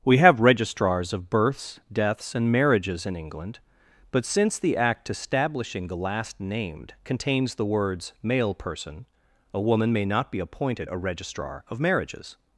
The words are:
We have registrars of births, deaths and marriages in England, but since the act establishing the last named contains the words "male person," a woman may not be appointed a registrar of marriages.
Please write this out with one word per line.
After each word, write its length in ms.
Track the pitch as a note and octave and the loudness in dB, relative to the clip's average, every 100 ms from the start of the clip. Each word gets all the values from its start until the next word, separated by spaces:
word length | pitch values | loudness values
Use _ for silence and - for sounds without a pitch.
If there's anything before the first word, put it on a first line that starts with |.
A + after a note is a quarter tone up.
We 140 | C3 C3 | 6 10
have 220 | F3+ B2 | 8 10
registrars 720 | A#2+ A#2+ A2+ - G2 F2+ F2 | 6 6 0 0 0 2 -2
of 160 | G2 F2+ | -6 -2
births, 500 | A2 A2+ C#3 - - _ | 2 2 0 -12 -18 _
deaths 420 | A2 G#2 A2 - | -2 0 -2 -6
and 180 | B2 A#2 | -2 2
marriages 540 | A#2+ C#3+ G#2+ F#2+ F2+ | 2 4 2 2 -6
in 100 | G2+ | -6
England, 440 | F2 D#2 D2+ F2 - _ _ _ _ _ | -8 -10 -10 -12 -14 _ _ _ _ _
but 160 | C3 | -2
since 320 | - G3+ G#3+ - | 0 0 0 0
the 180 | F3+ | 0
act 340 | - A#2+ A2+ - | 2 0 0 -6
establishing 800 | G#2+ - C3 D#3 C#3+ A2+ G2 F2+ | -8 -4 -2 -2 -4 -6 -8 -8
the 80 | |
last 440 | F2 F#2+ G#2+ A2+ - | -6 -4 -4 -8 -8
named 560 | F#2+ A2 F#2+ D2+ C2 - | -6 -6 -6 -10 -18 -20
contains 520 | - B2+ C#3 C3 B2+ | -8 -4 0 0 0
the 100 | - | -2
words 480 | G#2 G#2 G2 F#2 - _ | -2 0 0 -4 -10 _
"male 320 | A2 B2+ A2 | -2 0 0
person," 500 | F#2 F#2 D#2 - D2+ B2+ _ _ _ _ | -2 -8 -10 -12 -14 -18 _ _ _ _
a 80 | G2 | -4
woman 320 | G#2+ A2 A2 | 2 2 4
may 120 | A2 | 2
not 260 | G2 G#2+ C#3 | 2 0 -2
be 80 | F#2+ | -6
appointed 500 | E2+ - C#3 A2+ - | -8 -4 -4 -4 -6
a 80 | F2+ | -4
registrar 680 | F#2 F2 F#2+ - C#2+ C#2+ - | -4 -6 -10 -8 -8 -10 -12
of 120 | A#2 | -4
marriages. 560 | E3 E3+ D#2+ - - - _ | 0 0 -2 -12 -16 -20 _